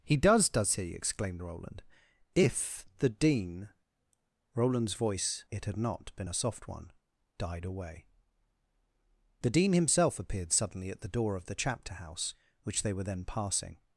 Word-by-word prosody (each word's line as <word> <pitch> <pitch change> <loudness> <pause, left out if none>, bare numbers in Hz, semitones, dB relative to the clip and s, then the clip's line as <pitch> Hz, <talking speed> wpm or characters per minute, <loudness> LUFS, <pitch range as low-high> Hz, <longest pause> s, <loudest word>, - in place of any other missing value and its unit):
"He 150 - +3
does, 205 - +8
does 105 - +3
he!" 90 -5 -6
exclaimed 90 -4 -3
Roland. 85 -1 -12 0.5
"If - - +2
the 135 - +3
dean" 105 - 0 0.9
Roland's 115 -4 +1
voice 105 -6 -1
it 105 - -8
had 105 0 -5
not 115 +1 -5
been 95 -3 -8
a 85 - -9
soft 85 - -2
one - - -13 0.5
died 85 +1 -7
away. 95 -3 -10 1.4
The 125 - +2
dean 180 +6 +5
himself 170 -1 +5
appeared 90 -5 -7
suddenly 95 +1 +2
at - - -11
the 110 - -11
door 110 -4 0
of 90 -1 -11
the - - -9
chapter - - -3
house, - - -5 0.3
which - - -1
they 105 -3 -1
were 95 +1 -5
then 95 -2 -6
passing. 100 +1 -3
100 Hz, 160 wpm, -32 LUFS, 90-120 Hz, 1.4 s, does